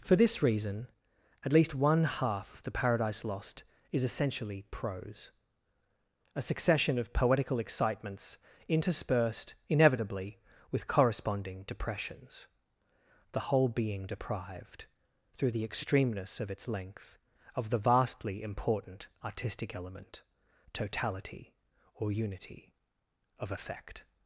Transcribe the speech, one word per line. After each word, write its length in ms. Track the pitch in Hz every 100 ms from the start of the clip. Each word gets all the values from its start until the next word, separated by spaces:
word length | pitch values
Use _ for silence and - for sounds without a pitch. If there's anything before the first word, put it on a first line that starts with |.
For 140 | -
this 260 | 180 226 -
reason, 460 | 135 107 104 101 120 _ _ _ _ _
at 100 | 135
least 220 | 156 160
one 300 | 135 143 160
half 480 | 160 - 127 101 -
of 100 | -
the 80 | -
Paradise 520 | - 127 117 110 104
Lost 400 | 113 98 - - - _ _
is 120 | 147
essentially 640 | 123 - 143 - 107 98 -
prose 600 | - 113 92 101 107 - _ _ _ _ _ _ _ _ _ _
a 80 | -
succession 560 | - - - 156 - 123
of 140 | 117
poetical 480 | - 123 131 135 123
excitements 760 | 110 - 113 104 104 98 - - - - -
interspersed, 840 | 160 180 160 - 123 117 - - - _
inevitably, 680 | 147 156 123 104 98 98 - _ - -
with 160 | 113 -
corresponding 760 | - 123 107 - 101 95 95
depressions 840 | 98 98 - 101 - - 123 - - _ _ _ _ _ _ _ _
the 200 | 123 -
whole 180 | 135 131
being 380 | 117 110 98 95
deprived, 760 | 104 - 107 92 92 - - - _ _ _ _
through 180 | - 131
the 160 | 110 110
extremeness 720 | - - 139 131 101 92 -
of 100 | 104
its 180 | 98 -
length, 500 | 101 95 - - - _ _ - -
of 140 | 110
the 80 | 113
vastly 640 | 117 123 127 - 107 98
important 680 | 110 98 - 107 - 95 - _
artistic 520 | 110 - 113 - 113 95
element, 460 | 90 95 98 - _ _ _ _ -
totality, 800 | - 104 - 117 95 - - - _ _ _ _
or 180 | - 107
unity, 640 | 104 110 92 - - _ _ _ _ _ _ _ _
of 120 | 95
effect. 560 | 95 - - - - _ _